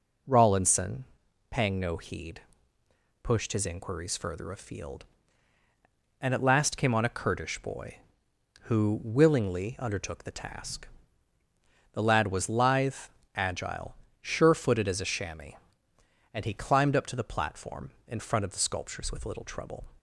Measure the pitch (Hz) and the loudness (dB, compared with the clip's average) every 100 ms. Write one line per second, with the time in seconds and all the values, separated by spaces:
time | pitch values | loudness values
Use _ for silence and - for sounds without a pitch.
0 | _ _ - 127 113 98 90 - 92 123 | _ _ 4 8 8 6 4 2 0 -8
1 | 131 _ _ _ _ - 104 95 90 82 | -12 _ _ _ _ -2 0 0 -2 -4
2 | - 90 82 - _ _ _ _ _ _ | -8 -12 -12 -16 _ _ _ _ _ _
3 | _ _ - 113 - 104 98 85 - 85 | _ _ 0 0 0 -4 -4 -6 -8 -8
4 | 85 - 90 80 90 98 - 101 76 67 | -6 -6 -6 -8 -10 -12 -12 -12 -10 -12
5 | - _ _ _ _ _ _ _ _ _ | -16 _ _ _ _ _ _ _ _ _
6 | _ _ 131 127 131 135 147 - 135 113 | _ _ -2 2 4 4 2 0 2 2
7 | 117 - 107 87 82 - - - - - | 0 -2 -2 -2 -4 -8 -8 -10 -12 -16
8 | _ _ _ _ _ _ - 113 104 107 | _ _ _ _ _ _ -2 2 2 0
9 | 117 117 156 139 98 90 101 135 120 101 | -2 6 6 6 0 -4 -6 -6 -4 -4
10 | - 87 - - - - - - - - | -6 -10 -12 -12 -12 -12 -12 -12 -14 -20
11 | _ _ _ _ _ _ _ _ _ - | _ _ _ _ _ _ _ _ _ -2
12 | 110 110 104 92 - 113 127 135 135 - | 4 4 4 0 0 2 4 4 0 -4
13 | - _ _ - 95 90 90 50 - - | -18 _ _ -2 -2 -2 -6 -8 -10 -16
14 | - _ - - 160 160 - 113 98 95 | -20 _ -8 6 6 6 4 2 2 -2
15 | - - 95 80 71 - _ _ _ _ | -4 -4 -6 -10 -16 -18 _ _ _ _
16 | _ _ _ 113 107 98 - 135 143 135 | _ _ _ -6 -6 -6 4 4 6 2
17 | - - - - 78 - - - - - | 0 -6 -4 -2 -4 -6 -12 -10 -12 -16
18 | - 113 - 110 98 - - 82 - - | -10 -8 -2 0 0 -2 -2 -4 -8 -8
19 | - - 107 - - - - - - - | -8 -6 -8 -10 -10 -12 -10 -12 -12 -18